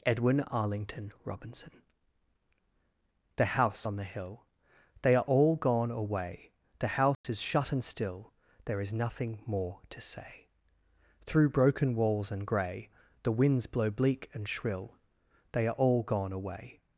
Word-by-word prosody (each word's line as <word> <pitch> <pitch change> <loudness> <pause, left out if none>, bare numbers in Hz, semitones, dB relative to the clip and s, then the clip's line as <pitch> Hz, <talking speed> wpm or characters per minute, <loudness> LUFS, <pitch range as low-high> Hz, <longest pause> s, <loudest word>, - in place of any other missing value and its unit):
Edwin 125 +3 +3
Arlington 105 -4 -4
Robinson - - -8 1.5
The - - +4
House - - +3
on 105 -2 -4
the 100 - -6
Hill 95 +2 -11 0.5
THEY 125 0 +6
are 125 - +2
all 145 +4 +5
gone 120 -4 +1
away, 105 -6 -5 0.3
The - - -2
house 135 0 +3
is 110 -3 -3
shut 145 +4 +1
and 130 -3 0
still, 100 -2 -3 0.3
There 100 - -4
is 100 +1 -3
nothing 115 -1 -4
more 95 -3 -4
to - - -13
say. - - -2 0.8
Through 155 -2 +5
broken 135 -2 +3
walls 105 -2 +1
and 100 0 -6
gray 100 0 -2 0.3
The 115 - +1
winds 130 -1 +4
blow 110 -3 0
bleak 130 +4 0
and 105 -2 -8
shrill: 100 -4 -4 0.5
They 115 -2 +1
are 115 - -1
all 125 -3 +4
gone 100 -3 -2
away. 95 0 -9
115 Hz, 145 wpm, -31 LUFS, 100-130 Hz, 1.5 s, THEY